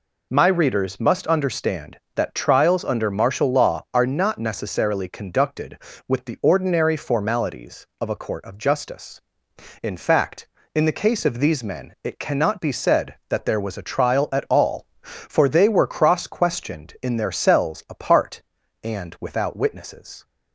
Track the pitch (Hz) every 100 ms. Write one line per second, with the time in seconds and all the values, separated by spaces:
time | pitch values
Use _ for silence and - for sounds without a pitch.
0 | _ _ _ 135 175 175 147 104 95 -
1 | 120 175 - 160 139 - 110 90 73 -
2 | _ - 98 - - 135 160 180 160 120
3 | 107 98 123 - 143 127 107 82 - 120
4 | 127 143 202 - 113 104 104 - 107 98
5 | 92 - 98 131 139 - - - - -
6 | - 127 - - 143 185 185 170 160 156
7 | - 117 101 120 101 69 58 - _ _
8 | 110 104 - 85 - 98 135 151 - -
9 | - - _ _ _ - - - 110 92
10 | - 160 87 - - _ _ 156 156 151
11 | 214 233 147 120 143 143 113 78 64 _
12 | 127 - - 139 165 214 151 - - 123
13 | 69 - _ 113 - 107 98 101 - -
14 | 123 131 147 135 - 135 87 - _ _
15 | - - - - 139 156 208 202 127 -
16 | 156 175 - - 175 - - 82 76 -
17 | 127 117 104 - - 156 85 78 - -
18 | - 170 - - _ _ _ _ 113 107
19 | 87 - - 113 98 82 135 92 - -
20 | - - _ _ _